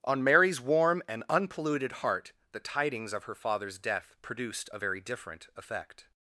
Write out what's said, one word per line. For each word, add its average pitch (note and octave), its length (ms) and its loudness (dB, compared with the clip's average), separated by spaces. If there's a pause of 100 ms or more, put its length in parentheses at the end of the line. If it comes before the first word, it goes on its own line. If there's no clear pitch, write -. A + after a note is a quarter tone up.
On C3+ 200 0
Mary's E3 360 6
warm D#3+ 480 4
and A2+ 220 -6
unpolluted D#3 600 0
heart - 420 -4 (200)
the A2 60 -10
tidings A#2+ 540 -4
of G#2 120 -6
her G#2+ 100 -8
father's G2+ 420 -4
death G2 440 -4
produced - 500 -8
a G#2 80 -10
very G2 220 -2
different F#2+ 560 -10
effect. - 520 -10 (180)